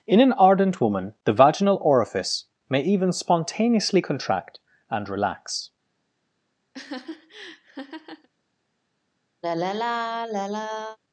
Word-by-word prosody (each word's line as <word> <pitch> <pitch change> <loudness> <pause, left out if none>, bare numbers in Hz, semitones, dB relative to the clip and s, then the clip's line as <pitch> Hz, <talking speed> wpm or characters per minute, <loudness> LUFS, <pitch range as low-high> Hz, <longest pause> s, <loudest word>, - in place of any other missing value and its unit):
In 190 - +5
an 260 -1 +7
ardent 195 - +4
woman 100 -3 -2
the 115 - +2
vaginal 170 - +5
orifice 140 -7 +1 0.2
may 135 +1 +1
even 190 0 +1
spontaneously 185 +3 +1
contract - - -5 0.3
and - - -5
relax. - - -5
180 Hz, 70 wpm, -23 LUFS, 135-195 Hz, 0.3 s, an